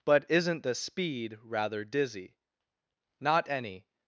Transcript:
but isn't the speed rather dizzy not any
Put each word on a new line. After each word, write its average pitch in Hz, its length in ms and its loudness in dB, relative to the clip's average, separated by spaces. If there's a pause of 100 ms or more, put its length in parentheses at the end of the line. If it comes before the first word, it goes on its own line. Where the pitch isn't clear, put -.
but 147 260 6
isn't 165 360 2
the 123 120 -2
speed 120 680 -6
rather 107 400 -2
dizzy 107 540 -4 (840)
not 151 300 2
any 117 380 -6 (200)